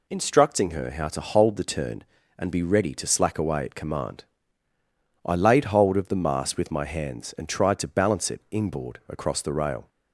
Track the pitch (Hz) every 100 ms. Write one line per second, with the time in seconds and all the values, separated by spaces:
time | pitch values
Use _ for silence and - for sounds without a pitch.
0 | _ 190 - - 147 - 92 78 64 73
1 | 76 85 - 104 110 101 - - 64 53
2 | - _ _ - 90 87 85 104 87 65
3 | - - 90 - 80 76 64 - 78 76
4 | 55 50 _ _ _ _ _ _ _ _
5 | _ _ - 87 104 135 127 104 98 95
6 | 95 95 82 67 69 - 85 78 73 80
7 | 73 60 - - 78 - 98 101 73 -
8 | 98 104 - - _ 107 101 71 62 58
9 | - 71 76 69 - 73 73 58 - _
10 | _